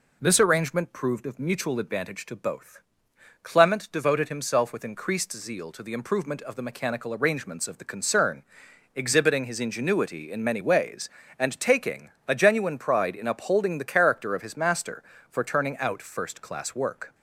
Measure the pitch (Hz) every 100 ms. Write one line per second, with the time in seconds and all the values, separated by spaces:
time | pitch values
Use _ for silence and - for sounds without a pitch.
0 | _ _ 156 185 196 160 160 - - -
1 | 131 120 139 131 147 185 156 120 101 101
2 | 90 101 - 107 107 71 - - _ _
3 | _ _ - _ - 165 170 208 - 160
4 | 143 147 151 147 143 127 120 113 117 104
5 | - 190 - 113 107 104 82 - 110 117
6 | 123 202 143 147 - 123 123 - 127 117
7 | 117 113 151 147 95 82 - - - 202
8 | - 208 123 76 _ - - - _ 131
9 | 131 143 151 139 123 113 117 107 143 196
10 | 101 82 76 104 117 110 98 175 78 -
11 | - - - - 131 - - 262 - 69
12 | 73 _ - 135 196 220 185 139 - 120
13 | 92 98 113 113 - 196 196 160 - 180
14 | 170 120 107 98 110 143 165 170 - -
15 | - - _ - 123 147 139 139 131 98
16 | - - 87 - - 76 - 123 131 -
17 | - _